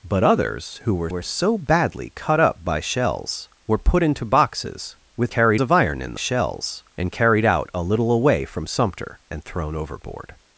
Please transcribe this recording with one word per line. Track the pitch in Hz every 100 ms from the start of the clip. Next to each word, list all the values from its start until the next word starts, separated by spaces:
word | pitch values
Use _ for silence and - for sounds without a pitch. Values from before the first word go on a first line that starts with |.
But | - 98
others, | 120 120 60 53 - -
who | -
were | 90 82
were | 90
so | - - 185 226
badly | 151 165 131 - 60
cut | - - 156
up | 151 -
by | 82 78
shells, | - 127 123 50 - - - _ -
were | 110
put | - 175
into | 165 139
boxes, | 117 131 135 - - 50 - - _ -
with | 117
carried | - 113 110
of | 127
iron | 175 98 67
in | 64
shells, | 57 - 123 71 50 - - _ -
and | 92
carried | - 117 107
out | 107 85 -
a | 90
little | 87 110 117
away | 117 143 92
from | - - 78
Sumter | - 110 - - - _
and | 78
thrown | - 87 78
overboard. | 78 76 71 - - - - _